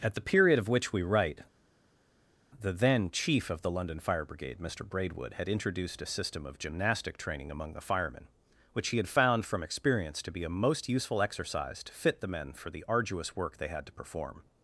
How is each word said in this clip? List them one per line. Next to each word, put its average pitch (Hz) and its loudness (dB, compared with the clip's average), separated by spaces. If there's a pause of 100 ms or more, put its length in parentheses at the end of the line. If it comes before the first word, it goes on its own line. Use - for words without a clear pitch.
At 110 0
the - -2
period 185 8
of 101 2
which 120 4
we 95 2
write, 90 2 (1160)
the 95 -2
then 107 4
Chief - 2
of 82 -2
the 92 0
London 87 -2
Fire 82 0
Brigade, 71 -10
Mister 85 -6
Braidwood, 92 -4
had 90 -4
introduced 92 -2
a - -6
system 80 -6
of 69 -10
gymnastic 90 -2
training 73 -6
among 78 -6
the - -10
firemen, 90 -2 (460)
which - -2
he 120 0
had 104 2
found 123 4
from 90 -2
experience 90 0
to - -6
be 85 -6
a 82 -2
most 113 0
useful 123 0
exercise 78 -2
to - -16
fit - 0
the - -6
men 78 -6
for - -10
the 78 -12
arduous 101 -2
work 87 -4
they 76 -4
had 76 -6
to - -18
perform. 80 -10 (180)